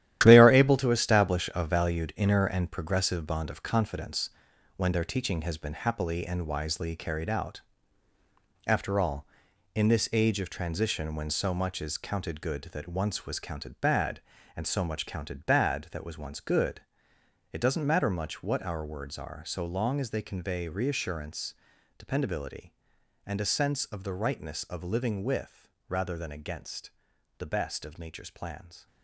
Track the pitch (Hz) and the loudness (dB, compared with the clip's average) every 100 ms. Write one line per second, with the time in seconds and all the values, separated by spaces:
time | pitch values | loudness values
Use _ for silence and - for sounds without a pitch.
0 | _ _ 113 117 117 131 135 135 127 117 | _ _ 12 12 12 10 6 4 4 0
1 | - 110 92 90 - 87 82 87 87 85 | 4 6 6 2 0 -4 0 2 2 0
2 | 82 - 101 101 98 92 87 - 80 95 | -4 0 2 4 2 0 -2 -4 -2 0
3 | - 87 78 80 80 80 - 113 107 - | 0 -2 -2 -4 -4 -8 0 0 0 -4
4 | - - - _ _ _ _ - 92 87 | -6 -8 -8 _ _ _ _ -2 0 2
5 | 82 131 - 85 85 78 73 76 120 - | 0 -4 -2 -4 -4 -6 -8 -4 -4 -2
6 | 87 85 85 87 78 73 78 - 85 82 | -2 -2 -2 -4 -2 -4 -4 -4 -6 -6
7 | - 78 82 107 82 - _ _ _ _ | -6 -4 -2 -4 -6 -12 _ _ _ _
8 | _ _ _ _ _ _ - 107 - 101 | _ _ _ _ _ _ 0 0 2 2
9 | 85 71 - _ _ _ _ 104 104 113 | 2 -2 -10 _ _ _ _ 2 4 4
10 | - 113 110 101 90 - 87 82 110 - | 4 2 2 2 -6 -4 -4 -2 -2 -2
11 | 78 78 76 - 98 90 92 - 78 - | -4 -4 -4 -2 -2 0 -2 -4 -6 -8
12 | - 101 90 76 82 73 85 76 78 87 | -4 -4 -4 -6 -4 -6 -6 -10 -6 -2
13 | 104 - - - - 73 65 - 147 131 | -2 -4 -8 -10 -8 -10 -10 -4 0 0
14 | 80 - _ - - - 80 - 85 78 | 0 -6 _ -20 -14 -8 -4 -2 -2 -4
15 | - 80 69 69 - 139 92 69 76 82 | -6 -8 -8 -8 0 2 2 -2 -6 -10
16 | 82 80 71 71 - 175 80 - _ _ | -10 -10 -10 -10 -2 0 0 -4 _ _
17 | _ _ _ _ _ 92 123 156 143 165 | _ _ _ _ _ -2 0 0 0 2
18 | 135 87 78 - 98 131 92 82 76 76 | 2 0 -4 -6 -4 -4 -2 -6 -6 -8
19 | 71 71 69 78 80 - 85 92 113 143 | -10 -10 -12 -12 -8 -6 -4 -2 0 -2
20 | 123 110 - 95 90 90 85 87 131 139 | -2 -6 -4 -6 -4 -4 -4 -2 -2 -2
21 | - 80 76 - - - _ _ _ _ | -4 -6 -6 -10 -12 -14 _ _ _ _
22 | - 139 123 82 69 - - _ _ _ | -4 -2 0 -2 -4 -10 -16 _ _ _
23 | _ _ - 101 104 - 143 143 - 98 | _ _ -6 -4 -2 0 0 -2 -6 -6
24 | 98 92 113 - 80 73 - 87 90 113 | -6 -2 -4 -4 -8 -10 -8 -8 -4 -2
25 | 120 101 107 117 - _ _ _ _ 92 | -2 -2 -2 -4 -4 _ _ _ _ -4
26 | 92 85 80 76 76 82 - - - _ | -2 -4 -6 -8 -8 -8 -10 -14 -16 _
27 | _ _ _ _ 82 104 78 - 78 90 | _ _ _ _ -4 -4 -4 -6 -10 -12
28 | 80 - - - 87 78 85 - _ _ | -12 -12 -16 -10 -10 -10 -16 -20 _ _